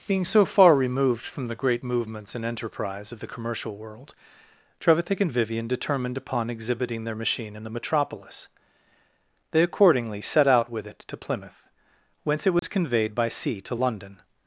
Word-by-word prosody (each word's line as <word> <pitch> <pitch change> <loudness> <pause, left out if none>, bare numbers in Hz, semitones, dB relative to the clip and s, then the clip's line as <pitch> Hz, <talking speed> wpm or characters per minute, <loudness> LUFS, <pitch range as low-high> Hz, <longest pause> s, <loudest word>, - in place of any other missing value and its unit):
Being 190 -3 0
so 205 +3 +6
far 185 -6 +7
removed 130 -2 0
from 130 -3 -7
the 115 - -6
great 125 0 -1
movements 110 -4 -4
and 120 - -7
enterprise 110 -2 -6
of 115 - -11
the - - -9
commercial 115 -3 -6
world, 110 +6 -15 0.7
Trevithick 170 +4 +2
and 190 -5 +1
Vivian 115 -1 -2
determined 125 0 -2
upon 120 -3 -4
exhibiting 115 0 -4
their 115 -1 -5
machine 110 -1 -1
in 105 +1 -12
the 110 - -9
metropolis. 145 +6 -3 1.0
They 160 - +4
accordingly 130 - +3
set 145 +3 +5
out 120 -2 +4
with 110 -3 -7
it 105 - -14
to - - -11
Plymouth, - - -8 0.6
whence 150 +3 0
it 190 - +3
was 175 - +3
conveyed 120 - -1
by 115 0 0
sea 110 -2 +3
to 120 - -6
London. 105 -6 -4
120 Hz, 170 wpm, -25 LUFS, 110-140 Hz, 1.0 s, far